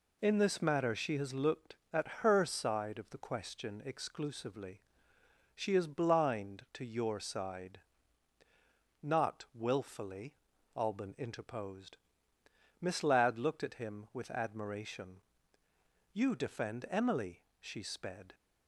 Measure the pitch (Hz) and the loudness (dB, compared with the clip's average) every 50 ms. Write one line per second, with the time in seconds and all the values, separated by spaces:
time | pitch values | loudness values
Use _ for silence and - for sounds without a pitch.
0 | _ _ _ _ - 208 214 208 208 196 - - - 160 151 139 127 120 110 - | _ _ _ _ 2 4 6 6 6 4 4 2 2 2 4 4 2 2 0 0
1 | - - 156 139 143 131 135 135 139 156 160 - _ _ - _ _ _ - 160 | -2 -2 0 -2 -2 -2 -2 2 2 2 2 2 _ _ -20 _ _ _ -2 -2
2 | 151 - - - - 226 208 196 175 - - - - 123 107 107 107 107 107 117 | -2 -2 -6 4 6 6 8 8 6 2 -2 -2 0 0 0 0 -2 -4 -6 -8
3 | 107 _ - 117 - - 131 113 95 - - - - 110 104 107 143 139 127 - | -10 _ -12 -14 -6 -4 -4 -4 -4 -8 -10 -8 -8 -8 -8 -8 -10 -10 -10 -8
4 | - - - - 151 147 139 - - 120 95 107 98 92 92 - _ _ _ _ | -10 -10 -6 -6 -6 -6 -6 -8 -10 -10 -10 -8 -10 -10 -12 -14 _ _ _ _
5 | _ _ _ _ _ _ _ _ _ _ _ - - 208 196 180 170 156 143 - | _ _ _ _ _ _ _ _ _ _ _ -6 -2 2 4 4 2 2 -2 0
6 | 170 165 165 165 156 139 120 107 101 101 98 98 - _ - - 135 117 110 117 | 6 6 6 6 6 4 2 0 -4 -8 -12 -14 -16 _ -10 -10 -10 -4 -2 0
7 | 117 110 107 98 - - - 113 95 95 92 92 92 92 95 95 _ _ _ _ | 0 0 0 -2 -6 -6 -4 -4 -4 -4 -6 -8 -10 -12 -14 -20 _ _ _ _
8 | _ _ _ _ _ _ _ _ _ _ _ _ _ _ _ _ _ _ _ _ | _ _ _ _ _ _ _ _ _ _ _ _ _ _ _ _ _ _ _ _
9 | - 147 156 160 143 - - _ - _ _ 113 110 120 131 143 127 - - - | -2 2 4 4 4 2 0 _ -20 _ _ -2 2 2 2 2 2 -4 -10 -10
10 | 107 95 95 98 110 143 _ _ _ _ _ _ _ _ _ 131 113 110 104 101 | -8 -8 -8 -8 -10 -12 _ _ _ _ _ _ _ _ _ 0 0 0 0 -4
11 | 107 98 95 - 139 117 113 - 107 - - 113 101 98 95 95 95 - - _ | -8 -8 -6 -6 -8 -8 -6 -10 -12 -8 -8 -8 -6 -8 -10 -12 -16 -18 -20 _
12 | _ _ _ _ _ _ _ _ _ _ _ _ _ _ _ _ 170 180 175 - | _ _ _ _ _ _ _ _ _ _ _ _ _ _ _ _ -4 -4 -2 0
13 | - 151 135 123 120 123 113 117 123 160 151 - - 127 - - 120 107 104 104 | 4 6 8 8 8 6 4 2 -2 -2 0 0 -6 -6 -4 -6 -8 -6 -6 -10
14 | 107 - - 131 117 - - - 113 107 107 110 104 104 104 104 107 - - - | -14 -10 -8 -8 -8 -6 -4 -4 -4 -4 -4 -6 -6 -6 -6 -6 -8 -10 -10 -12
15 | 98 95 92 95 _ _ _ _ _ _ _ _ _ _ _ _ _ _ _ _ | -12 -14 -16 -20 _ _ _ _ _ _ _ _ _ _ _ _ _ _ _ _
16 | _ _ _ 196 247 269 214 127 131 110 - - 123 107 110 123 127 - 170 202 | _ _ _ 0 2 2 2 0 -2 -4 -2 -2 -2 -2 -2 -6 -6 -2 0 0
17 | 240 247 208 135 104 90 87 - _ _ _ _ - - - 113 98 - - - | 2 2 2 0 -2 -4 -8 -12 _ _ _ _ -14 -12 -10 -8 -8 -8 -8 -8
18 | - 101 90 101 95 95 - _ _ _ _ _ _ | -8 -10 -10 -10 -16 -20 -20 _ _ _ _ _ _